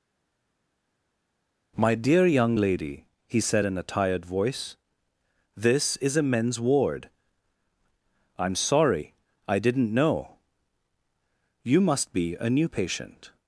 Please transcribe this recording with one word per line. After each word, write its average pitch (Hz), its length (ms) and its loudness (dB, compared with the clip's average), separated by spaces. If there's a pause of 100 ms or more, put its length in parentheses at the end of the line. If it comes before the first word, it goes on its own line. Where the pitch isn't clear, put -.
(1800)
"My 110 200 2
dear 147 280 4
young 120 300 4
lady," 92 540 -2 (200)
he 113 140 0
said 104 240 0
in 95 140 -2
a 87 60 -6
tired 92 420 -2
voice, 98 500 -4 (800)
"this 120 420 0
is 139 200 -2
a 160 60 2
men's 120 360 0
ward!" 117 500 0 (1300)
"I'm 92 200 -2
sorry. 135 580 0 (320)
I 98 120 0
didn't 117 360 0
know" 123 440 -2 (1200)
"You 135 160 2
must 165 320 0
be 85 240 -2
a 113 140 -4
new 143 180 2
patient." - 680 -8 (140)